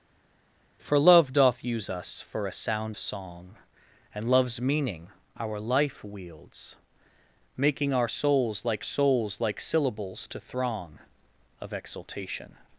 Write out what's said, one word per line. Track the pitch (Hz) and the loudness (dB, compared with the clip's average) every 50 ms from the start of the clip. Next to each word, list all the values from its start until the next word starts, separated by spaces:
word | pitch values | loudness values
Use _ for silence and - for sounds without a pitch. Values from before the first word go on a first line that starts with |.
| _ _ _ _ _ _ _ _ _ _ _ _ _ _ _ _ | _ _ _ _ _ _ _ _ _ _ _ _ _ _ _ _
For | - - 147 143 | -2 2 2 6
Love | 147 180 180 170 151 131 131 | 8 10 8 8 8 6 4
doth | 143 135 127 120 - | 6 6 6 4 2
use | - 123 117 113 104 - | -4 -2 -2 -2 -2 -4
us | 95 90 - - - - - | -4 -4 -2 -2 -2 -2 -4
for | - - 113 101 | -4 -4 -4 -2
a | 95 | -2
sound | - - - 120 110 107 110 110 107 | -2 -2 -2 0 0 -2 -2 -4 -4
song, | - - - 107 101 95 90 87 87 90 92 104 - - _ _ _ _ _ _ _ _ _ - | -4 -6 -4 -6 -6 -8 -10 -12 -14 -14 -16 -18 -20 -20 _ _ _ _ _ _ _ _ _ -8
And | 107 110 | -6 0
Love's | 117 127 131 127 123 120 - | 4 4 4 4 2 -2 -2
meaning | 123 131 143 156 147 120 90 80 82 - - _ _ _ _ - | 0 0 0 0 0 -2 -4 -8 -12 -16 -20 _ _ _ _ -8
our | 117 110 107 104 | -6 -4 -4 -6
life | 107 113 123 139 151 139 - - - | -2 0 2 2 2 0 -4 -10 -12
wields, | 104 101 98 90 85 82 76 76 - - - - - - _ _ _ _ _ _ _ _ _ _ _ _ _ _ _ _ | -10 -10 -10 -10 -10 -12 -14 -16 -14 -10 -10 -10 -10 -10 _ _ _ _ _ _ _ _ _ _ _ _ _ _ _ _
Making | - 135 147 135 - 143 139 | 0 0 0 2 0 -2 0
our | 135 127 120 | 2 2 0
souls | 113 - - - 147 143 135 123 113 107 - - | 0 -2 0 2 2 4 4 2 0 -2 -2 -2
like | 120 110 107 | -2 -2 -2
souls | - - - - 143 139 131 123 110 104 - - | -4 -6 0 2 4 4 4 4 2 -2 -2 -2
like | 117 107 104 - | -2 -2 0 -2
syllables | - - - 160 147 131 107 107 101 95 98 - - | -2 2 2 2 2 0 -2 -2 -6 -6 -6 -8 -10
to | - - 107 | -8 -10 -12
throng | - - - 127 127 123 113 98 87 80 76 - - _ _ _ _ _ _ _ _ _ _ _ | -10 -6 -4 -2 -2 0 -2 -4 -6 -8 -14 -18 -20 _ _ _ _ _ _ _ _ _ _ _
Of | - 101 104 | -8 -6 -6
exultation. | 95 - - - 92 87 - - 104 98 - - - - - - - - _ - | -6 -4 -6 -6 -6 -6 -8 -8 -8 -8 -8 -8 -10 -10 -14 -18 -20 -20 _ -20